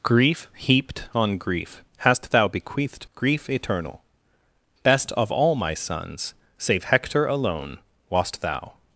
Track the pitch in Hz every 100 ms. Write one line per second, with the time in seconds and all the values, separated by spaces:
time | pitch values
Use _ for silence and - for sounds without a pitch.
0 | - 120 135 165 - - - 131 - -
1 | - 117 107 98 - 87 80 - _ _
2 | 127 123 - 120 101 101 - - 143 -
3 | - - 127 147 - 131 - 92 78 -
4 | _ _ _ _ _ _ _ _ 127 135
5 | - - 110 - 156 143 82 80 - 80
6 | 85 78 - _ _ _ - 95 - 131
7 | - 147 143 139 120 82 71 65 _ _
8 | _ 92 90 - 82 71 - _ _